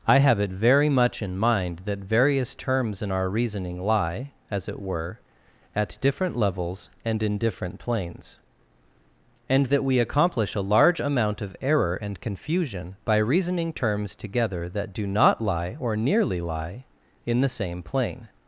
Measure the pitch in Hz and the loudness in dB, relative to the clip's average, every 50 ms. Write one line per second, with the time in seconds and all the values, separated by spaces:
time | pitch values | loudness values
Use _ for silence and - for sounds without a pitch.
0 | - 113 123 139 139 143 117 101 101 92 92 95 107 120 131 143 147 151 143 127 | 4 4 6 6 6 6 4 4 2 -2 0 2 4 6 6 6 4 4 4 4
1 | 123 120 - - 110 92 92 95 107 120 117 101 90 90 85 85 95 107 101 98 | 4 2 0 -2 -4 -4 0 2 2 2 2 2 0 -2 -4 -4 -4 -4 -4 -4
2 | 98 95 110 113 131 147 143 135 127 - - - - - 131 131 123 110 101 95 | -2 0 2 4 4 4 2 0 -2 -4 -6 -6 -4 -2 0 0 0 -2 -4 -4
3 | 110 98 95 95 95 92 98 113 120 113 101 101 92 90 90 90 92 104 110 104 | -4 -2 0 0 0 0 0 0 0 0 -2 -4 -4 -4 -4 -2 0 0 2 2
4 | 87 82 85 98 131 143 _ _ _ _ 101 98 - - 98 - 98 95 90 82 | 2 -2 -2 -6 -8 -10 _ _ _ _ -6 -4 -4 -6 -8 -6 -4 -4 -4 -2
5 | 80 87 107 - _ _ _ _ _ _ _ _ _ _ _ 107 107 - - - | -4 -6 -8 -12 _ _ _ _ _ _ _ _ _ _ _ -2 -2 -2 -4 -2
6 | - 139 - - 185 180 - 127 110 98 92 95 87 85 92 - - - _ _ | -2 -2 0 0 -4 -4 0 0 0 0 0 -2 -4 -4 -4 -6 -10 -12 _ _
7 | _ 113 110 107 107 104 104 98 113 113 - - 95 90 87 - - 120 120 107 | _ -4 -2 0 0 0 0 0 0 -2 -2 -2 -8 -8 -8 -8 -4 -4 -2 -2
8 | 90 85 82 - - - - - _ _ _ _ _ _ _ _ _ _ _ _ | -2 -6 -8 -10 -12 -12 -14 -14 _ _ _ _ _ _ _ _ _ _ _ _
9 | _ _ _ _ _ _ _ _ _ - 135 135 139 120 139 135 135 135 131 123 | _ _ _ _ _ _ _ _ _ 0 2 2 2 2 2 2 2 2 2 2
10 | 117 - - 143 165 175 - 127 107 - - 104 98 98 104 113 139 170 170 - | 2 2 2 2 2 2 2 0 -2 0 -2 -4 0 4 4 6 6 6 4 2
11 | - 143 143 131 110 104 101 - 107 98 - - - 135 156 139 98 85 87 - | -2 0 0 2 2 0 0 -2 -6 -8 -8 -4 -2 0 2 2 2 0 0 -2
12 | 104 104 101 - - 113 101 - - - 160 185 170 127 104 90 85 90 95 _ | -4 -6 -6 -4 -4 -6 -6 -6 -4 -2 -2 -2 -2 -2 -4 -8 -8 -8 -12 _
13 | _ - 107 107 107 110 143 190 175 175 180 175 165 165 - - 131 110 104 104 | _ 2 2 2 4 4 2 0 0 0 -2 -2 -2 -4 -4 -2 0 0 0 0
14 | 104 101 - - - 98 98 123 117 101 95 87 85 87 92 104 95 98 95 - | -2 -6 -6 -8 -10 -4 0 0 0 0 -2 -4 -4 -2 -4 -4 -4 -4 -4 -4
15 | 104 98 98 104 127 185 - - 113 104 87 82 87 90 107 156 131 117 107 107 | -2 0 2 4 4 4 4 2 0 0 0 0 -2 -4 -6 -4 -4 -2 -2 0
16 | 110 135 185 233 202 123 95 87 85 85 80 78 80 82 95 120 - _ _ _ | 0 2 2 2 0 0 -2 -2 -2 -2 -4 -4 -4 -6 -8 -12 -16 _ _ _
17 | _ _ _ _ _ 117 117 123 135 135 - - 101 87 87 90 - - - 135 | _ _ _ _ _ 0 0 2 2 0 0 -2 -4 -4 -4 -6 -8 -4 -2 -2
18 | 123 92 - - 110 - _ _ _ | -2 -2 -4 -10 -14 -18 _ _ _